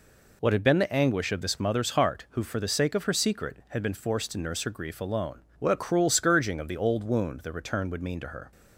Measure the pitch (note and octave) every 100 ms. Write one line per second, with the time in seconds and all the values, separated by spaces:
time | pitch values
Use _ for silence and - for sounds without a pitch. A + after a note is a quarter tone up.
0 | _ - - - A#2 G#2 A2+ D#3+ G3+ C3+
1 | C#3 G2 - F#2+ F2+ - G2+ A2+ A#2+ -
2 | A2 - - - G#2 A2+ G2+ - D3 G3+
3 | - F3+ A3 G#3 C#2+ - - A#2+ G#2 G2
4 | A2+ A2 - G2 E2 E2+ - G#2 D#2+ -
5 | F#2+ A2 D#2+ - _ - G#2 - - F3
6 | F3 - E3+ E3+ A2 E2 D#2 E2 G#2+ A#2
7 | G#2 A#2 F2+ C2 E2 E2+ - G#2 F#2 F2
8 | F2+ E2+ - D#2 - - -